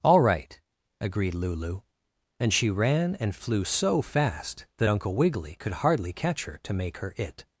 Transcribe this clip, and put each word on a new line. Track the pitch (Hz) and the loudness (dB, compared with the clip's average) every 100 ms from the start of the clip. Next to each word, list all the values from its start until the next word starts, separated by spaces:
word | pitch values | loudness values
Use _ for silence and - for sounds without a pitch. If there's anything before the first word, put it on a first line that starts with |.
"All | 151 175 | 8 6
right," | 117 85 - - _ _ _ _ | 6 4 -2 -20 _ _ _ _
agreed | 104 104 95 | -4 0 -2
Lulu, | 87 92 82 82 95 _ _ _ _ _ _ | 0 -2 -2 -4 -6 _ _ _ _ _ _
and | 120 | 0
she | - 117 | 2 0
ran | 98 120 151 175 | 2 2 2 0
and | 180 107 | -2 -4
flew | - - 110 | -4 -2 0
so | 92 - 196 180 | 0 0 2 0
fast | - 143 143 80 - - - _ | 0 0 0 -2 -10 -12 -16 _
that | 110 | 0
Uncle | 104 98 | 2 -2
Wiggily | 98 175 120 73 | 2 2 0 -8
could | - 107 | -6 -6
hardly | - 151 156 87 | 0 0 2 -2
catch | - 165 160 | -2 -4 -2
her | - - | -8 -12
to | - | -4
make | 98 90 - | -2 -4 -6
her | 95 - | -10 -6
"it." | 78 - - _ | -8 -8 -20 _